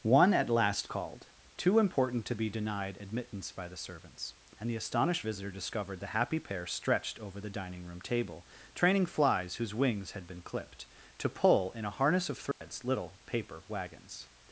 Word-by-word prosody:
One 140 - +9
at - - +3
last 105 -3 +3
called, - - -6 0.3
too 190 +5 +5
important 130 - +3
to 120 - -2
be 110 0 0
denied 100 -3 -3
admittance 110 0 -6
by 90 -2 -8
the 90 - -13
servants, 80 - -8 0.2
and 115 +2 -4
the 115 - -1
astonished 165 +7 +1
visitor 100 -3 -4
discovered 95 0 -4
the 100 - -7
happy 120 +8 +2
pair 95 - -6
stretched - - 0
over 100 -2 -9
the 105 +1 -7
dining 90 -3 -7
room 85 0 -11
table, 120 -6 -2 0.3
training 185 0 +5
flies 95 -12 +3
whose 115 -3 -3
wings 110 -6 +1
had 95 -4 -10
been 90 -1 -12
clipped, - - -7 0.3
to - - +1
pull, 95 0 +5
in 115 -2 -7
a 105 - -1
harness 150 - +3
of 140 - -3
threads, 140 -2 -6
little 130 +1 -2
paper - - -4
wagons! 60 - -8
110 Hz, 180 wpm, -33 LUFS, 95-125 Hz, 0.3 s, One